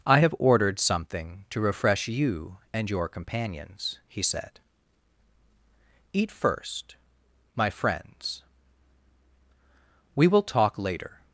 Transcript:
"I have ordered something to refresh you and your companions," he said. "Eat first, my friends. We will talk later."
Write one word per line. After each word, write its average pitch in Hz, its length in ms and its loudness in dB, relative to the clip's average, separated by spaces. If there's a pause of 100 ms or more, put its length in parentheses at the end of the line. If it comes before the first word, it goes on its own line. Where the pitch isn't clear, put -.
"I 135 140 6
have 160 200 4
ordered 107 400 4
something 85 720 -4
to 110 100 -4
refresh 101 460 0
you 98 500 -4 (160)
and 107 180 -4
your 87 180 -2
companions," 92 920 -10 (100)
he 98 140 -8
said. - 380 -6 (1500)
"Eat 208 180 -2
first, - 680 -4 (580)
my 107 160 0
friends. - 720 -6 (1700)
We 147 100 6
will 202 160 6
talk 110 360 2
later." 95 420 -6 (140)